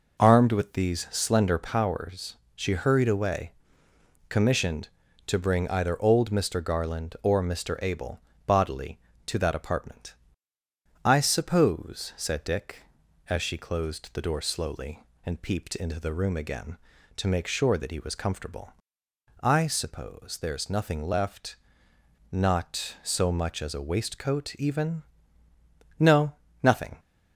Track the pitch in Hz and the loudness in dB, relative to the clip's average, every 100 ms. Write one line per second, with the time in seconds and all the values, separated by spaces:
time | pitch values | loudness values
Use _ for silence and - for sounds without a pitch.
0 | _ - 110 117 120 107 - - 92 87 | _ 4 8 8 6 2 -2 -2 -2 -2
1 | - - - 110 98 85 - 113 107 85 | -6 -6 2 4 4 0 0 -2 0 -2
2 | - 92 - - _ - - 92 135 135 | -8 -12 -16 -16 _ -8 -2 0 4 4
3 | 120 101 101 82 82 _ _ _ _ _ | 4 2 0 -4 -8 _ _ _ _ _
4 | _ _ _ 107 110 - 90 78 - _ | _ _ _ 2 4 2 0 -4 -10 _
5 | _ _ - 98 92 90 87 95 87 85 | _ _ -4 0 2 0 0 -2 -2 2
6 | 107 117 113 104 - 90 82 82 80 82 | 4 4 4 0 -2 -4 -2 -2 -2 -4
7 | 82 - 101 101 90 87 - 85 95 87 | -8 -2 2 2 2 -4 -4 -4 -4 -4
8 | 62 62 _ _ - 98 95 67 67 - | -10 -14 _ _ 2 4 4 -4 -10 -12
9 | _ _ - 104 87 80 - 87 - - | _ _ -6 0 0 0 -2 -4 -4 -18
10 | - - _ _ _ _ _ _ _ _ | -20 -20 _ _ _ _ _ _ _ _
11 | - 139 143 - - 175 135 80 - - | 2 4 4 0 2 4 4 2 -8 -14
12 | - - - 76 - 87 - - _ _ | -14 -10 -6 -4 -2 -4 -4 -20 _ _
13 | _ _ - 85 - 78 - 85 80 78 | _ _ -6 -4 -4 -8 -6 -4 -4 -6
14 | - - 82 76 - - 78 73 67 76 | -10 -6 -4 -4 -4 -4 -6 -6 -10 -12
15 | _ _ - 85 - 90 - - 85 82 | _ _ -8 -6 -4 -4 -4 -6 -6 -4
16 | 80 80 98 85 76 65 82 82 _ - | -6 -2 -2 -2 -6 -8 -10 -14 _ -20
17 | _ - 98 90 - - 131 90 67 76 | _ -6 -2 -2 -2 0 0 0 -4 -8
18 | 76 - 101 95 - 95 95 _ _ _ | -8 -4 -4 -4 -8 -14 -16 _ _ _
19 | _ _ _ - 120 151 160 - 85 - | _ _ _ -4 0 2 0 -4 -6 -10
20 | 55 - - - 85 69 - 101 - 78 | -14 -16 -16 -8 -6 -6 -4 -4 -4 -6
21 | 80 95 101 - - - _ _ _ _ | -2 -2 -2 -6 -18 -18 _ _ _ _
22 | _ _ _ 95 95 87 - - - - | _ _ _ 0 2 2 -2 -8 -10 -10
23 | - - 90 85 82 - 76 73 71 90 | -6 0 0 2 -2 -4 -8 -6 -2 -2
24 | - - 139 143 - - 143 143 156 165 | -4 -8 -4 -4 -6 -4 -4 -2 -4 -6
25 | - _ _ _ _ _ _ _ _ - | -10 _ _ _ _ _ _ _ _ 4
26 | 160 147 147 - _ _ 127 - - - | 8 8 4 -6 _ _ 4 4 -2 -14
27 | _ _ _ | _ _ _